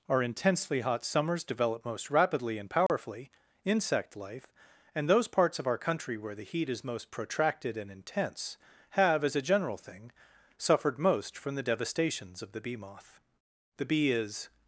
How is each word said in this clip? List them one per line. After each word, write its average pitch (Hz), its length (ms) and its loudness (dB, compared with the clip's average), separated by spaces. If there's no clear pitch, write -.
Our 131 140 4
intensely 139 580 0
hot 120 240 0
summers 165 380 0
develop 117 420 0
most 113 240 -6
rapidly 139 480 4
and 101 120 -10
powerfully, 143 600 0
insect 190 520 0
life, 104 360 -12
and 147 160 -2
those 226 180 6
parts 170 320 2
of 131 80 -2
our 120 100 2
country 156 400 -4
where 107 180 -8
the 104 80 -10
heat 165 260 -4
is 120 140 -4
most 120 280 -8
protracted 123 640 -2
and 101 140 -8
intense, - 680 -6
have, 165 320 4
as 143 120 2
a 143 60 2
general 147 360 0
thing, 101 340 -18
suffered 147 420 2
most 147 380 0
from 139 180 -6
the 139 80 -4
devastations 117 760 -2
of 104 120 -12
the 110 80 -6
bee 120 160 -6
moth. 98 420 -16
The 143 80 -4
bee 151 260 4
is 110 380 -2